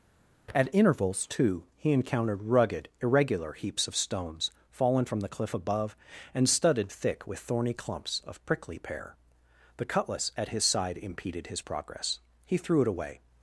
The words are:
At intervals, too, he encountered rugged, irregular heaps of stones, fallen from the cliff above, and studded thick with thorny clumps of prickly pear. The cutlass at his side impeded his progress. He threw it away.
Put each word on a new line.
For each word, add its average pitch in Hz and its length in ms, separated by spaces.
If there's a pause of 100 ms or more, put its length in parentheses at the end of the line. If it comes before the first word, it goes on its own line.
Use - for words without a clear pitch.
(540)
At 131 200
intervals, 139 540
too, 95 360 (120)
he 151 160
encountered 113 500
rugged, 110 480 (120)
irregular 120 520
heaps - 340
of - 80
stones, 85 540 (220)
fallen 127 340
from 110 140
the 98 80
cliff - 260
above, 104 420 (380)
and 127 160
studded 123 400
thick - 400
with 95 140
thorny 120 340
clumps - 520
of - 200
prickly - 320
pear. - 380 (640)
The 120 80
cutlass - 520
at 107 120
his 113 140
side 92 340
impeded 90 500
his 85 140
progress. - 600 (260)
He - 120
threw 160 240
it 110 60
away. 82 340 (200)